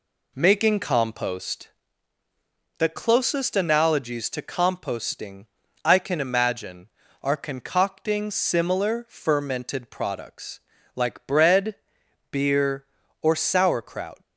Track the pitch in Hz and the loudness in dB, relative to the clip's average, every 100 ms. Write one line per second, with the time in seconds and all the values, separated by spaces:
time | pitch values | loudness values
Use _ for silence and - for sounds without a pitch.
0 | _ _ _ 120 170 208 220 208 - 127 | _ _ _ 0 2 4 2 0 2 2
1 | 113 - 101 92 - - - _ _ _ | 2 -2 -6 -4 -8 -12 -14 _ _ _
2 | _ _ _ _ _ _ _ _ 160 - | _ _ _ _ _ _ _ _ -2 0
3 | - 240 254 277 262 202 170 151 160 151 | 2 2 2 -4 -2 -2 2 2 4 2
4 | 120 120 - - - - 180 180 - 117 | -2 -8 -6 -8 -8 0 0 0 -6 -4
5 | - - 104 98 101 _ _ _ 156 185 | -6 -8 -10 -12 -20 _ _ _ 4 4
6 | - 165 131 123 123 120 98 90 90 _ | 4 -4 0 0 0 -2 -10 -12 -18 _
7 | _ _ 139 147 - 131 - 185 196 _ | _ _ -4 -4 -4 -10 -2 0 0 _
8 | - 208 208 - - 170 175 185 202 233 | -4 -4 -4 -4 0 0 2 0 0 -2
9 | 233 - - 147 143 127 123 135 123 - | -8 -4 0 0 0 -6 -4 -8 -8 -6
10 | 107 90 67 - - - _ _ _ - | -4 -4 -10 -16 -16 -16 _ _ _ -4
11 | 123 - - 143 165 190 196 - _ _ | -4 -4 0 4 6 4 0 -10 _ _
12 | _ _ _ 139 143 139 139 135 _ _ | _ _ _ -2 0 2 0 -4 _ _
13 | _ _ 156 160 - 185 185 123 - 107 | _ _ 0 0 0 2 2 0 -4 -10
14 | 82 - _ | -10 -12 _